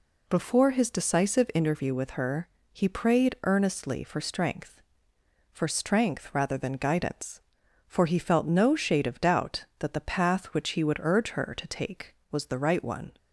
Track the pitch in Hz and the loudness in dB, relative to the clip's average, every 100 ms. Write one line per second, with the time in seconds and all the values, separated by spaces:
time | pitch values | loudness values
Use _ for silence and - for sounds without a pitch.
0 | _ _ _ 180 - 247 269 262 240 - | _ _ _ -2 2 4 4 4 0 -2
1 | - 170 196 - 240 165 156 151 135 127 | 0 2 2 2 2 2 0 0 -2 -2
2 | 135 - 127 147 - _ _ - 190 - | -4 -4 -2 -2 -6 _ _ -2 -2 0
3 | 233 247 254 - - 196 196 - - - | 2 4 2 0 0 2 2 -2 -6 -6
4 | - 156 - - 160 - - - _ _ | -6 -6 -6 -2 -2 -4 -14 -20 _ _
5 | _ _ _ _ _ - 160 - - 208 | _ _ _ _ _ -6 -4 -4 0 2
6 | 233 131 - 143 139 135 131 135 143 170 | 2 -4 -6 -4 -2 -2 -4 -2 0 0
7 | - - - - _ _ _ _ _ - | -2 -6 -14 -16 _ _ _ _ _ 0
8 | 170 175 - 165 151 170 240 311 - 156 | 2 2 2 2 4 4 4 2 0 0
9 | 120 - 175 165 - - - _ 147 151 | 0 0 2 2 0 -10 -14 _ -6 -6
10 | - - 175 185 - 156 - - 151 151 | -6 0 0 0 -2 -6 -4 -2 -2 0
11 | 156 196 233 - - - - - 143 - | 2 0 0 -6 -6 -8 -10 -8 -6 -8
12 | - _ _ 147 - 127 147 147 - 82 | -18 _ _ -6 -4 -2 0 0 -2 -8
13 | 110 _ _ | -10 _ _